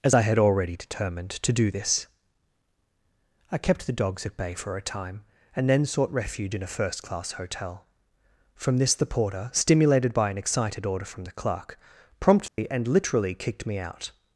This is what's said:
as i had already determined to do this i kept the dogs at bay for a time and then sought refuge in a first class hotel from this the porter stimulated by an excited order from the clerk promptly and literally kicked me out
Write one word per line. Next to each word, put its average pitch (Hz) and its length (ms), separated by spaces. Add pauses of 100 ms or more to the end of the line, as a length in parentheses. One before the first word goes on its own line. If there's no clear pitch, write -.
as 135 120
i 123 80
had 110 180
already 95 380
determined 90 520
to - 240
do 113 180
this - 360 (1400)
i 180 60
kept - 280
the 135 80
dogs 95 320
at - 120
bay 90 160
for 95 240
a 98 40
time 98 440 (300)
and 131 140
then 139 160
sought 139 260
refuge 107 440
in 95 80
a 95 60
first - 340
class 85 320
hotel 90 540 (640)
from 127 240
this 135 160
the - 140
porter 101 460
stimulated 143 600
by 107 160
an 98 80
excited 104 480
order 95 200
from - 180
the 90 80
clerk - 480 (400)
promptly 196 500
and 120 180
literally 120 460
kicked - 320
me 104 140
out - 320 (240)